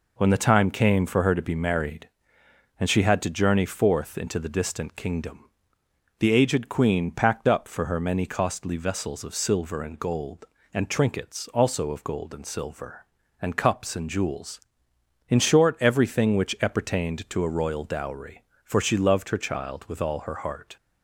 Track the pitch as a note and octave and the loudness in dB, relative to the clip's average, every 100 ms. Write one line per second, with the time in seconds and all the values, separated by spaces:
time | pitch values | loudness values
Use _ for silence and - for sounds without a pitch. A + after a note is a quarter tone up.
0 | _ - G2 F#2+ - G#2+ G2 - G#2+ G2 | _ 0 2 4 6 6 4 2 2 4
1 | F2+ G2 F#2 F2 D#2 E2 F2 E2+ D2+ D#2+ | 2 2 2 0 -2 -4 -2 -2 -4 -8
2 | - _ _ _ _ _ _ _ - A2 | -20 _ _ _ _ _ _ _ 0 2
3 | G2 G2+ - D#2+ G2 G2+ F2+ - G#2+ E2 | 4 2 0 0 2 2 0 2 2 2
4 | D2+ - - F2+ D#2+ E2+ F2+ - D#2 - | -2 -10 -6 -6 -4 -4 -4 -6 -8 -8
5 | F2+ F2 D2+ - _ _ _ _ _ _ | -4 -4 -6 -14 _ _ _ _ _ _
6 | _ _ A2 A2+ C3 C#3+ A#2 - A#2+ F2+ | _ _ 4 4 4 0 -2 2 2 2
7 | E2+ - A2+ A2 B2+ G#2+ - - E2+ E2+ | -2 2 0 2 2 0 -2 -6 -4 -2
8 | F2 F#2 F2+ - F#2 - F2+ F2 F2 F#2+ | -2 -2 -2 -2 -4 -4 -6 -4 -4 -6
9 | - C#2+ D#2+ - - G2 D#2+ D#2+ D#2 D#2+ | -8 -10 -10 -6 0 0 -2 -8 -8 -6
10 | F2+ E2 C#2+ D2+ - _ _ G2 G2 - | -6 -4 -6 -12 -20 _ _ -4 -2 0
11 | C#3 - - - - A#2+ B2+ - D2+ D2 | 0 0 -12 -14 -4 0 0 0 -4 -6
12 | - D2 D#2 D2 C#2+ - C#2+ - - - | -6 -8 -8 -14 -10 -10 -10 -12 -16 -16
13 | _ _ _ _ F2+ F2 B2 - - F2 | _ _ _ _ -6 0 0 0 -8 -8
14 | D#2+ F#2+ F2+ - - - _ _ _ _ | -4 -2 -2 -4 -12 -18 _ _ _ _
15 | _ _ _ B2 - D#3 D#3+ D#3 A#2+ B2+ | _ _ _ 2 6 6 6 4 2 4
16 | A#2 - A2 G2+ F#2 - G#2 A2 - F#2+ | 2 2 2 2 0 -2 -2 -2 -2 -2
17 | E2+ D#2+ - F#2 E2+ E2 D#2+ D2+ D2+ D#2 | -2 -6 -6 -4 -2 -2 -2 -4 -6 -6
18 | C#2 C2+ C#2 - _ _ _ G#2 - G#2 | -6 -10 -16 -20 _ _ _ 0 2 2
19 | F#2+ G2 - G#2 - C#2 C2+ C2+ - E2 | 4 2 0 -6 -4 -6 -6 -12 -12 -6
20 | D#2+ D2+ - D#2 D2+ D2 - - _ _ | -4 -4 -8 -8 -8 -10 -16 -20 _ _